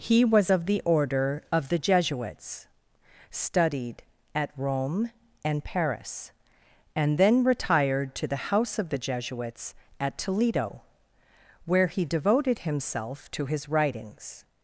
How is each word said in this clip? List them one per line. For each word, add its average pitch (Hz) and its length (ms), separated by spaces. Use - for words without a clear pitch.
He 233 240
was 214 260
of 175 160
the 202 200
order 139 640
of 156 160
the 170 100
Jesuits, 147 880
studied 139 720
at 151 220
Rome 139 560
and 151 180
Paris, - 720
and 151 220
then 226 260
retired 139 720
to - 100
the 139 220
house 220 320
of 170 120
the 139 60
Jesuits 123 760
at 139 180
Toledo, 190 680
where 180 220
he 180 180
devoted 220 540
himself 139 720
to 143 140
his 147 220
writings. 135 800